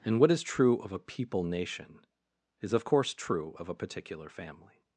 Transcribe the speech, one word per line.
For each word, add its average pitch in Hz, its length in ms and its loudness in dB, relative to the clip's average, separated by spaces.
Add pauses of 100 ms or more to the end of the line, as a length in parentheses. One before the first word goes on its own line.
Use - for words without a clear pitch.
And 110 160 2
what 156 120 8
is 165 100 2
true 123 360 4
of 107 140 -10
a 92 80 -8
people 104 440 -4
nation - 600 -6 (540)
is 104 140 -2
of 117 120 2
course 139 300 2
true 80 440 -4
of 85 100 -10
a 87 60 -6
particular - 560 -10
family. 78 540 -16 (160)